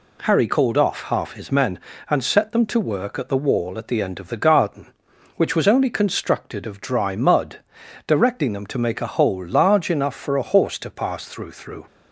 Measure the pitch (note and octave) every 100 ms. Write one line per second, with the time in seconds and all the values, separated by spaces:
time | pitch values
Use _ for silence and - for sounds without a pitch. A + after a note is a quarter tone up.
0 | _ _ - F#3+ A#2 - B2 B2 B2 -
1 | - A2+ E2+ G#2 F#2+ C#3 A#2 F#2 - -
2 | - C#3+ A#2+ G3+ - A3+ A3+ A#3 C#3+ G2
3 | G2+ - B2+ C3+ D3 G#2 F2 G2+ - A2+
4 | F#2+ F#2+ F2+ A2 D#3 D#3 G#2 - - _
5 | _ _ _ - D#3+ E3 D3+ B3+ C4 -
6 | G#3 - - C#3+ _ G#2 G2+ G2+ - B2
7 | G2 G2 D3 D3 D#2 - _ - - -
8 | - D3+ B3 B3 C3+ G2+ G2+ B2 A#2+ A2
9 | A#2 - C#3 F#2+ F2 B2 F3+ G#3 - D#3
10 | C#3 - - C#3 - G3+ G#2+ - G#2 -
11 | G2+ F2+ - - F2+ - - D2+ - _
12 | _